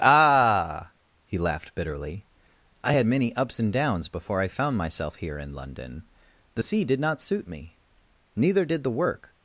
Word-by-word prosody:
"Ah!" 120 - +6 0.4
he - - -5
laughed 85 -1 -4
bitterly. 80 +2 -7 0.6
"I 145 - +2
had 135 -5 +4
many 120 0 +1
ups 125 -2 -1
and 110 -3 0
downs 120 - -1
before 90 +3 -5
I 95 - 0
found 130 +5 -2
myself 80 -3 -3
here 75 -3 -8
in 70 -1 -11
London. 65 -2 -13 0.5
The 115 - +3
sea 210 - +4
did 135 -3 0
not 155 0 -1
suit 200 0 0
me 80 0 -14 0.6
neither 195 -1 +3
did 160 -2 -3
the 130 - 0
work. 115 - -3
105 Hz, 170 wpm, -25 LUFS, -, 0.6 s, Ah